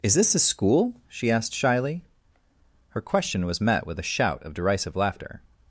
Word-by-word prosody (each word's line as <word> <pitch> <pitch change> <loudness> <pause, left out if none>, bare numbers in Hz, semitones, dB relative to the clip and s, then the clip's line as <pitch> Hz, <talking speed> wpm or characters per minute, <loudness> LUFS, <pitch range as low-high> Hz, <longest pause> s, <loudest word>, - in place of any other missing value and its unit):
"Is 105 -2 +5
this 215 +1 +5
a 185 - +2
school?" 235 +8 +3
she 120 - -4
asked 115 +1 0
shyly. 135 +7 0 0.9
Her - - -7
question 190 - -1
was 85 -1 -4
met 110 +1 +1
with - - -10
a - - -4
shout - - 0
of 80 -2 -15
derisive 95 +2 -2
laughter. 100 0 -4
115 Hz, 180 wpm, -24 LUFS, -, 0.9 s, Is